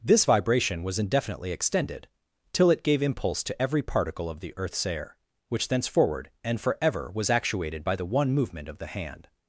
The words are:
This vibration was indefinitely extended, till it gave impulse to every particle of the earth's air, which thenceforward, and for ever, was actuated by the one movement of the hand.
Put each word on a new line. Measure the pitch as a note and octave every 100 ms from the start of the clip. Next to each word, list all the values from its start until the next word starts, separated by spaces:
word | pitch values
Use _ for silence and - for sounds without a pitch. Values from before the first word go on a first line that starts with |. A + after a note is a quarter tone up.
This | A#2 A3+
vibration | - A2 G#2+ B2 - E2+
was | F#2 F#2
indefinitely | G2+ C3+ - D2+ F#2
extended, | E2+ - F#3+ C3 C#2+ - _ _ _ _
till | - F3+
it | E3
gave | - D3
impulse | C#3 B2+ F#2+ D#2+
to | - -
every | C3 D3+
particle | - - D#2+ - E2+
of | D#2+
the | E2+ -
earth's | F#2 -
air, | F#2+ D#2+ - - _ _ _
which | A#2 -
thenceforward, | B2+ - - A#2 C#2+ C2+ _
and | A#2 A#2
for | - -
ever, | D#3+ F#2+ C2
was | G2+ G#2
actuated | A#2 - G2+ D#2+ D#2
by | E2+
the | F#2+
one | F2+ B2 C#3
movement | C#3 B2 D#2+ C#2+
of | D2+
the | E2
hand. | G#2 D#2+ C2 - _